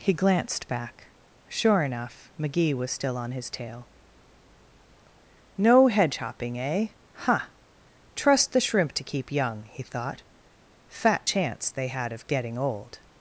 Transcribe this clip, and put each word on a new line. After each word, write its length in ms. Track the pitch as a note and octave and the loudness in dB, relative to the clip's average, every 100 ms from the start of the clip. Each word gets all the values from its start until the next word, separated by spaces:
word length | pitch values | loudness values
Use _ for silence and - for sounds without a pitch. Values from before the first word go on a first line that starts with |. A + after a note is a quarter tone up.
He 100 | - | 0
glanced 540 | E3 G3 F#3 - - - | 2 2 2 0 -8 -6
back. 420 | A#2+ A#2+ - - _ _ _ _ | -6 -6 -14 -20 _ _ _ _
Sure 360 | - A3+ G3 | 0 4 4
enough, 480 | C#3+ A#2+ A#2+ - - - | 2 -2 -8 -12 -20 -6
McGee 340 | D3+ D3+ E3 | -2 0 0
was 160 | B2+ B2+ | 0 -4
still 280 | - C3+ B2 | -4 -4 -4
on 140 | A#2+ | -4
his 180 | B2+ A#2+ | -6 -8
tail. 400 | - A#2 A#2 A#2+ - _ _ _ _ _ - _ _ _ - _ _ _ _ _ - | -10 -10 -12 -18 -20 _ _ _ _ _ -20 _ _ _ -20 _ _ _ _ _ 2
No 300 | G#3+ B3+ C4 | 6 8 8
hedge 280 | G#3 D#3+ - | 6 2 0
hopping, 420 | A#2 - A#2+ A#2+ | -8 -6 -6 -4
eh? 300 | C3 F3 A3 - _ | -2 -2 -2 -6 _
Huh! 280 | - - F#3+ - _ _ _ _ _ - - | -6 0 0 -2 _ _ _ _ _ -16 0
Trust 380 | C#4+ C#4+ - | 4 4 4
The 80 | B3+ | 0
Shrimp 320 | - G#3 D#3 | 2 2 0
to 100 | - | -4
keep 260 | - C#3 - | -6 -6 -2
young, 360 | C#3+ B2+ G#2+ G#2+ | -2 -2 -4 -12
he 160 | - | -14
thought. 380 | C3 B2 B2+ - - _ _ _ _ _ _ | -8 -6 -6 -10 -18 _ _ _ _ _ _
Fat 400 | - A3+ G3 | 0 2 2
chance 460 | - G3 D3+ - - | 0 -2 -2 -4 -8
they 160 | - C3 | -6 -6
had 260 | B2+ A#2+ | -4 -6
of 140 | A2+ - | -8 -4
getting 320 | C#3 A#2 A#2 | -4 -2 -4
old. 400 | C3+ G#2 A#2 - - _ | -4 -4 -10 -20 -20 _